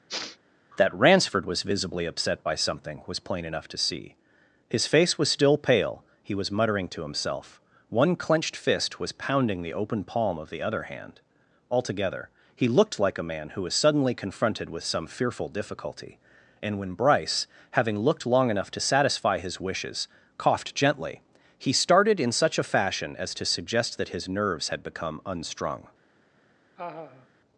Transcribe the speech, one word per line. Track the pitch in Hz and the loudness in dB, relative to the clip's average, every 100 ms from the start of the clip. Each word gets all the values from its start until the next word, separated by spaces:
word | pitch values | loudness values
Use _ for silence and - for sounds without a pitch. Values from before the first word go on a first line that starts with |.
| _ - - - _ _ _ - | _ -10 -10 -14 _ _ _ 2
That | 95 | 2
Ransford | 87 135 190 - 101 | 6 8 8 4 -2
was | 87 87 | -2 -4
visibly | 92 101 90 90 82 | -2 -2 -2 -4 -4
upset | - - 87 | -2 -2 -2
by | 85 | -2
something | 78 - 76 78 73 - | -2 -2 -4 -8 -12 -10
was | 87 | -10
plain | - 92 | -6 -6
enough | 82 78 - | -4 -8 -8
to | - | -4
see; | - 80 50 _ _ _ _ _ _ | -4 -4 -10 _ _ _ _ _ _
his | 120 - | -2 4
face | 147 175 - | 4 4 2
was | 143 | 0
still | - 143 147 | 4 4 4
pale, | - 117 73 - _ _ | 4 4 4 -4 _ _
he | - | -6
was | 98 92 | -4 -2
muttering | 101 113 101 87 | 0 2 0 -4
to | - | -6
himself, | 76 73 - 67 - - _ _ _ | -6 -4 -4 -6 -10 -20 _ _ _
one | 107 160 170 | 2 4 2
clenched | - 160 - - | 2 0 0 -2
fist | - 92 - - | 0 0 0 -6
was | 90 | -8
pounding | - - 139 120 90 | -6 -2 2 2 -2
the | 85 | -4
open | 71 107 113 | -4 -4 -4
palm | 90 117 107 82 | -2 -2 -2 -2
of | 78 | -8
the | 78 | -6
other | 82 101 | -4 -4
hand | 78 62 52 - _ _ _ _ _ | -6 -12 -14 -20 _ _ _ _ _
altogether, | 123 123 98 92 65 - _ _ | -2 -2 -2 -2 -4 -12 _ _
he | - 123 | 0 4
looked | 131 - - | 4 4 2
like | 98 - | 0 0
a | |
man | 85 80 76 | -6 -6 -8
who | - | -8
was | 87 | -4
suddenly | - 151 147 131 | 2 4 4 2
confronted | 113 101 - 113 98 82 | 0 -6 -2 -2 -2 -6
with | 82 | -8
some | - 90 82 | -4 -6 -6
fearful | - 123 - 76 | -4 -4 -2 -6
difficulty. | 87 - - 73 - - - _ _ _ _ | -6 -8 -10 -10 -12 -18 -20 _ _ _ _
And | 104 101 | -6 -4
when | 95 | -6
Bryce, | 87 131 120 80 - - - - | 0 4 4 0 -6 -6 -14 -2
having | - 113 104 | 0 2 2
looked | 120 160 120 | 0 0 2
long | 123 127 | 4 4
enough | 101 92 | 0 -2
to | - | -4
satisfy | - 139 143 - 107 92 | 2 4 4 2 0 0
his | 90 - | -4 -6
wishes, | 90 90 62 - - _ _ - | -6 -6 -6 -8 -10 _ _ 0
coughed | 147 117 - | 0 2 -4
gently, | - 139 - 76 - _ _ _ _ | 0 0 0 -8 -10 _ _ _ _
he | 139 | 0
started | 127 - 180 208 202 | 0 6 6 6 4
in | 120 | 2
such | 113 160 - | 2 2 2
a | |
fashion | 139 123 95 - 76 71 | 2 2 2 -2 -6 -8
as | 92 | -8
to | - | -6
suggest | 95 - 85 117 117 - | -4 -4 0 0 0 -4
that | 95 | -6
his | 92 87 | -4 -4
nerves | 98 104 80 - | -2 -2 -2 -4
had | 76 | -6
become | 82 - 80 78 | -8 -8 -8 -8
unstrung. | - 90 78 - 85 64 - _ _ _ _ _ _ _ _ - 175 156 151 131 131 _ _ | -8 -8 -8 -6 -6 -6 -12 _ _ _ _ _ _ _ _ -14 -14 -12 -16 -20 _ _ _